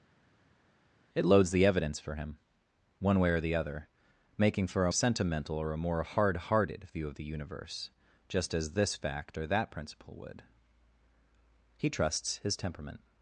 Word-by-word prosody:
It - - +1
loads 100 -3 +8
the 95 +1 +6
evidence 80 -7 +2
for 75 - -8
him 75 0 -9 0.6
one 100 0 +4
way 90 -1 +5
or 85 -1 +2
the 80 +1 -1
other, 75 -2 -3 0.5
making 105 -3 +3
for 95 0 +1
a 90 - +2
sentimental 85 - +1
or 80 0 -3
a 80 - -5
more 85 0 -1
hard 95 +3 +2
hearted 100 +3 0
view 80 -2 -5
of 70 - -11
the 75 - -10
universe, 75 -1 -8 0.4
just - - -2
as 80 -2 -2
this 105 -3 +2
fact 75 +1 -7
or 80 - -4
that - - 0
principle - - -13
would. - - -15 1.4
He - - 0
trusts 80 0 0
his 100 -1 -1
temperament. 80 -7 -9
85 Hz, 165 wpm, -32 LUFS, 75-95 Hz, 1.4 s, loads